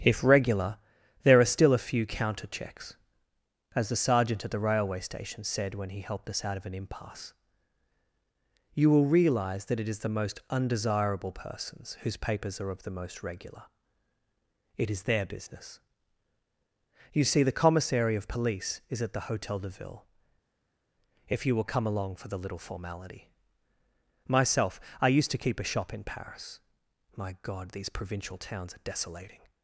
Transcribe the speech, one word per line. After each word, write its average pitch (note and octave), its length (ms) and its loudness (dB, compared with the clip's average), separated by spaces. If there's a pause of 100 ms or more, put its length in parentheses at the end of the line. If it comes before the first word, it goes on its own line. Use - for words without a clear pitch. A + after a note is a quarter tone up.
If - 220 4
regular, A#2+ 560 6 (420)
there C3 180 10
are A#2+ 140 6
still D3 200 8
a - 140 0
few A2+ 200 0
counter G#2+ 400 -4
checks. - 480 -12 (800)
As A2+ 140 0
the B2 60 0
sergeant A#2+ 480 2
at A2 80 -6
the G#2+ 80 -2
railway G#2 400 0
station - 440 -10
said G2 320 -4
when G2 160 -6
he G2 100 -8
helped G2 260 -8
us - 160 -6
out G2 140 -4
of F#2+ 80 -10
an F#2 80 -6
impasse: - 600 -12 (1400)
"You D3+ 160 6
will D3 160 8
realize C3 600 4
that A#2 140 0
it G#2+ 80 -2
is G#2+ 120 -4
the A2 180 -2
most G#2+ 220 -2 (100)
undesirable G#2 840 0
persons - 680 -12
whose A2+ 160 -4
papers G#2 420 -4
are G2 120 -2
of F#2 100 -8
the - 80 -8
most F2+ 320 -8
regular. - 440 -10 (1080)
It A2+ 140 0
is G#2 140 -4
their A2 200 0
business - 560 -12 (1300)
you D3+ 100 4
see. C#3 200 4
The B2+ 160 2
Commissary C3 560 4
of G2+ 120 -4
Police A#2 640 -4
is A2+ 140 -4
at A2 100 -6
the - 160 -6
Hotel G#2 300 -4
de F#2+ 100 -6
Ville, F2+ 380 -14 (1200)
if - 160 -2
you B2+ 100 4
will A2 80 0
come A2+ 240 0
along G2 300 -2
for - 100 -16
the G2 120 -6
little F2+ 180 -6
formality. F2 720 -12 (1000)
Myself, B2+ 500 2 (220)
I B2+ 80 4
used C#3 240 4
to C3 60 -2
keep A#2+ 200 -2
a G2 120 -4
shop - 240 -4
in G#2+ 100 -10
Paris. - 560 -12 (560)
My F#2+ 280 -8
God, F#2 260 -8
these G2 180 -8
provincial G2+ 500 -8
towns F#2 360 -8
are - 100 -20
desolating!" F2+ 560 -10 (240)